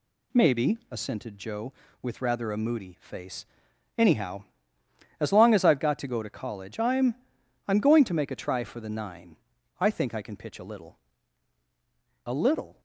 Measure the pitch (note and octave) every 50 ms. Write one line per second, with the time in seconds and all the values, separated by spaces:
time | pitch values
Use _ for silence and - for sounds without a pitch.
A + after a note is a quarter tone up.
0 | _ _ _ _ _ _ _ A#3+ A3 C#3+ B2 A#2 A#2+ D#3 A3+ - _ _ A#2 G#2+
1 | - - B2 G#2+ - A#2 G2+ G2+ - A2+ G#2+ G#2 A2 C3 _ _ _ _ _ _
2 | - B2 A2+ - C3 B2 A#2+ A#2 A#2+ A2 G#2 G#2+ A2 A#2 A#2+ A2 G2 F#2 F2+ _
3 | _ - - F#2+ F2+ F#2+ - - - _ _ _ _ _ _ _ _ _ _ -
4 | A3+ G#3+ C#3 G#2+ G2+ F2+ F#2+ G2+ - _ _ _ _ _ _ _ _ _ _ _
5 | - _ _ _ D3+ C#3+ G3 G#3 A3+ A#3 A3+ F#3+ - E3+ D3 C#3 - D3 D3 -
6 | - C3 B2 A2+ G#2+ G#2 - - - B2+ G#2+ F#2+ F#2+ G2 - - A3+ A#3+ C4 C4
7 | C4 B3+ A3 _ _ _ _ _ _ _ _ _ _ - G3 G#3 G#3 C#4+ D#4 D#4+
8 | B3+ - F3 D#3+ C#3+ - - - - - C3+ B2 A#2 - - A#2 G#2+ G#2+ G#2+ A2
9 | G#2+ F#2+ F2 E2 F2+ F2 E2 _ _ _ _ _ _ _ _ _ F3+ G#3+ - -
10 | D3 A#2 - A2 G2 - G#2 - - G#2+ - - G2 G2+ G#2+ F#2+ E2+ E2 _ _
11 | _ _ _ _ _ _ _ _ _ _ _ _ _ _ _ _ _ _ _ _
12 | _ _ _ _ _ A#2+ B2 C#3 F3+ B3+ D#4 - G2 E2+ F#2 _